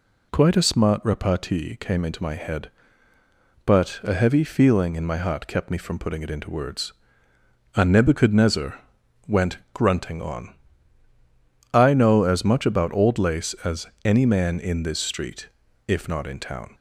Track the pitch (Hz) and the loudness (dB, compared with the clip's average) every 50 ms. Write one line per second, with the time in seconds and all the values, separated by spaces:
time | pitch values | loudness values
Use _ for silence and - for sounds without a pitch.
0 | _ _ _ _ _ _ - - 147 170 - 190 170 - - 117 110 104 104 98 | _ _ _ _ _ _ 2 4 4 4 4 2 0 2 2 2 2 2 2 0
1 | - 117 95 - - 98 90 87 - - 98 85 78 - 113 - - - 95 87 | 0 -2 -2 0 0 -2 -2 -2 -2 -4 -4 -4 -4 -8 -12 -12 -6 -4 -2 -2
2 | 87 80 80 - 92 78 76 - - - 80 76 - - _ _ _ _ _ _ | -2 -4 -6 -6 -8 -8 -6 -8 -8 -8 -8 -8 -10 -14 _ _ _ _ _ _
3 | _ _ _ _ _ _ _ _ _ _ _ _ _ - 104 92 87 - - - | _ _ _ _ _ _ _ _ _ _ _ _ _ 4 4 4 4 0 -6 -10
4 | - - 95 87 117 117 135 147 160 - - - 135 135 117 98 90 85 82 82 | -4 -4 0 2 2 2 2 2 0 0 2 4 4 6 6 4 2 -2 -2 -4
5 | 82 82 82 90 90 95 76 - - - - 90 - - 90 85 - - 87 78 | -4 -4 -4 -4 -2 -4 -4 -6 -8 -6 -6 -6 -4 -4 -8 -6 -6 -8 -8 -6
6 | - 87 80 78 80 78 78 73 - - 82 80 69 64 - - - - _ _ | -6 -8 -8 -8 -8 -8 -8 -10 -8 -8 -8 -8 -8 -8 -8 -10 -12 -12 _ _
7 | _ _ _ _ _ _ _ _ _ _ _ _ _ _ _ - 95 90 92 107 | _ _ _ _ _ _ _ _ _ _ _ _ _ _ _ 2 4 6 6 6
8 | 120 151 147 - 131 110 104 107 110 107 - 80 71 65 - - _ _ _ _ | 6 4 4 4 2 4 4 4 4 4 2 -2 -6 -8 -12 -16 _ _ _ _
9 | _ _ _ _ _ - 104 95 92 87 - - _ _ _ - 120 117 92 85 | _ _ _ _ _ -2 0 0 0 0 -4 -8 _ _ _ 0 2 2 2 0
10 | - - 85 82 - 82 71 60 60 - - _ _ _ _ _ _ _ _ _ | -4 -8 -12 -10 -8 -10 -10 -10 -12 -16 -20 _ _ _ _ _ _ _ _ _
11 | _ _ _ _ _ _ _ _ _ _ _ _ _ _ - 120 123 139 143 135 | _ _ _ _ _ _ _ _ _ _ _ _ _ _ 2 4 4 4 4 4
12 | 120 110 110 110 95 90 92 87 - 101 117 139 - 123 101 95 85 85 - 98 | 4 6 6 4 4 2 0 0 2 0 0 2 0 0 0 0 -2 -2 0 2
13 | 101 117 120 - 95 85 80 82 - - - - - 90 82 80 - - _ _ | 2 2 2 0 -2 -2 -2 -4 -6 -8 -12 -8 -6 -6 -6 -6 -10 -16 _ _
14 | _ 110 104 120 131 123 107 95 90 87 85 85 - 92 85 85 82 80 78 - | _ 2 2 4 4 4 2 2 0 0 -2 -4 -4 -4 -4 -4 -4 -6 -6 -6
15 | - - - - 76 60 - - - _ _ _ _ _ _ _ _ - 98 82 | -6 -8 -6 -8 -8 -10 -10 -16 -20 _ _ _ _ _ _ _ _ -4 -4 -4
16 | - - 85 76 69 69 67 65 - - 71 62 52 - - _ | -2 -6 -6 -6 -6 -8 -12 -12 -12 -12 -12 -12 -12 -16 -20 _